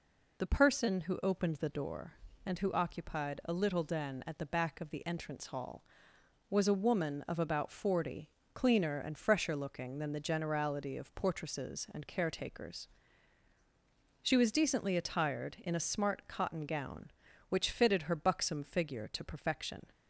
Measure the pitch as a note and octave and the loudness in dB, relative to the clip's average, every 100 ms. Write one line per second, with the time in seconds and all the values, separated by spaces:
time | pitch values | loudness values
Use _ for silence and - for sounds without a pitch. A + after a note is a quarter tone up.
0 | _ _ _ _ F#3 - C#4 - A3+ F#3+ | _ _ _ _ 2 8 8 8 2 2
1 | D#3+ F#3 F#3+ F#3 E3+ D#3 D3+ D3 C#3 D#2 | 0 0 2 2 0 0 -2 -2 -4 -6
2 | E3 - - - - F3+ G3 - F3 - | -10 -14 -20 -10 -6 -2 0 0 -2 -4
3 | - D#3+ C#3+ C#3+ - F3 G3+ F3+ D#3 D#3+ | -6 -4 -4 -6 -4 0 2 0 0 -2
4 | C#3+ C3 C3+ D#3 D3 E3+ E3 - D#3 D#3 | -2 -6 -8 -8 -2 0 -2 -4 -8 -6
5 | - E3+ - C3+ - C3 - - _ - | -4 -6 -6 -10 -8 -6 -6 -10 _ -20
6 | - - _ _ _ G3+ G3+ G3 G#3+ A3+ | -20 -20 _ _ _ 2 4 4 4 4
7 | D#3 C#3+ - E3+ D#3 D3+ - - G#3 F3+ | 2 -2 -2 -2 0 0 -2 -2 0 2
8 | D#3 - D#3 _ _ - B3+ A3+ D#3+ C#3+ | 0 -6 -12 _ _ 2 4 6 4 0
9 | - D3+ - G3+ - D3 C#3 - B2+ C#3 | -4 -2 4 4 4 -2 -4 -6 -8 -4
10 | D3+ D3+ D3 D#3+ D#3 D3+ D3+ C#3+ C#3+ C3 | -4 -4 0 0 0 0 0 -2 -4 -8
11 | C3+ - F#3+ - D#3 - B2+ C#3+ - D#3 | -8 -2 0 0 -6 -6 -6 -8 -8 -10
12 | C#3+ - E3 - C3 - E2 - - - | -6 -2 -2 -2 -8 -8 -10 -12 -16 -20
13 | _ _ _ _ _ _ _ _ _ _ | _ _ _ _ _ _ _ _ _ _
14 | _ _ - B3+ A#3 D4+ D4+ - G3+ F3 | _ _ 4 6 6 4 2 2 0 -2
15 | - F3+ D3+ B2 C#3 - F3+ E3+ - - | 0 0 0 0 -6 -6 -4 -2 -2 0
16 | G3+ - - - F#3 D#3+ D3 D3+ C3 D2+ | 0 -2 -8 -4 -4 -2 -4 -4 -4 -10
17 | - _ - - _ F#3+ - - A#3 F#3+ | -14 _ -20 -20 _ 0 0 4 4 4
18 | D3+ E3 F#3 F3+ - D3+ C#3+ F#3 D3+ B2 | 2 2 2 2 -2 -4 -2 -2 -2 -4
19 | A2 - - D#3 - D3+ - - - _ | -6 -8 -8 -4 -4 -2 -6 -8 -14 _